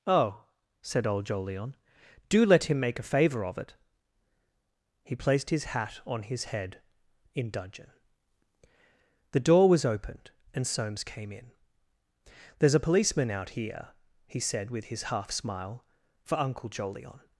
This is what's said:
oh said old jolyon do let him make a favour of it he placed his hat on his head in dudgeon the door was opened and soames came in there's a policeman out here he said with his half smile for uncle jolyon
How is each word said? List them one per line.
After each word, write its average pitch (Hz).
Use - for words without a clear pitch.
oh 143
said -
old 101
jolyon 98
do 220
let 190
him 139
make 123
a -
favour 139
of 90
it -
he -
placed 139
his 156
hat -
on 113
his 120
head 95
in 117
dudgeon 98
the 143
door 170
was 170
opened -
and 127
soames 107
came 107
in 120
there's 143
a 156
policeman 165
out 98
here 95
he -
said 107
with 117
his -
half 101
smile 101
for 151
uncle 131
jolyon -